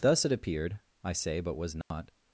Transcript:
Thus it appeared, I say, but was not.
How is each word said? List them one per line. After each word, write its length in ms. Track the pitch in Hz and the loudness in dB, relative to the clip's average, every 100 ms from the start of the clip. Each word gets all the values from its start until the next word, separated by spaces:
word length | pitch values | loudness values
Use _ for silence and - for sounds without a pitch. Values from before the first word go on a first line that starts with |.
Thus 240 | 131 160 | 6 4
it 60 | 151 | 4
appeared, 480 | 127 - 78 85 104 _ _ | 2 0 0 -2 -4 _ _
I 80 | 95 | -4
say, 280 | 85 - 80 | -2 -2 -2
but 160 | 87 73 | -2 -2
was 200 | 85 78 | -4 -4
not. 340 | - 78 78 _ _ | -6 -8 -10 _ _